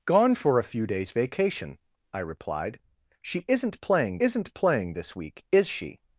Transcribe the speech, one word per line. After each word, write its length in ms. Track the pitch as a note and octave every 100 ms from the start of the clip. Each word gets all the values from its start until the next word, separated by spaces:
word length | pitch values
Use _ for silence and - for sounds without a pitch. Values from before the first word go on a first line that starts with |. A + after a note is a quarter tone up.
"Gone 280 | - F#3 B3
for 240 | B3 D3+ B2
a 60 |
few 240 | A2 A#2 G#2+
days' 240 | F#2+ F#2+
vacation," 640 | A#2 B2+ - G3 - D2+ C#2 _ _ _
I 80 | G2
replied. 580 | E2 D#2 - D2+ F#2 A#2+ _ _ _ _
"She 240 | - F3+ -
isn't 340 | B3+ A#3+ -
playing 360 | - F#3 A2 F2+
isn't 360 | - - -
playing 380 | - F#3 C3 F2+
this 240 | E2 -
week, 300 | F2+ D#2 - _
is 160 | G3 G3+
she?" 320 | - D#2+ - _